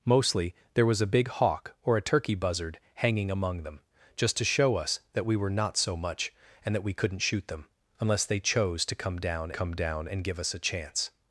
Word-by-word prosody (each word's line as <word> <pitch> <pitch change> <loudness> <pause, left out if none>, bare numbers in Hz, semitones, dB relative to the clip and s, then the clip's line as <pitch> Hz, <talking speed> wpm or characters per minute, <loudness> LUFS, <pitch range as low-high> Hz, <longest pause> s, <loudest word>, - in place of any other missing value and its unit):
Mostly 105 -9 +4 0.2
there 120 - +6
was 115 -1 +3
a 110 - +3
big 125 +5 +4
hawk 130 - 0
or 120 - +4
a 110 - +2
turkey 110 +1 +2
buzzard 85 -3 -3 0.2
hanging 110 -5 +1
among 95 -3 -2
them, 75 -2 -13 0.3
just - - +2
to - - +2
show - - +5
us - - 0
that - - -1
we 110 -1 +2
were 100 -2 -1
not 105 0 -1
so 90 - +3
much, 85 0 -4 0.3
and 110 - -1
that 105 - -1
we 100 -2 -3
couldn't 95 +1 -2
shoot 100 -1 0
them, 75 -3 -10 0.3
unless 105 -4 +2
they 105 - -1
chose 95 -5 +2
to - - -3
come 90 -2 -5
down 85 -2 -4
come 85 0 -4
down 80 -2 -3
and 95 -1 -5
give 90 -1 -4
us 90 - -1
a - - -9
chance. - - -1
95 Hz, 225 wpm, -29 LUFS, 85-110 Hz, 0.3 s, there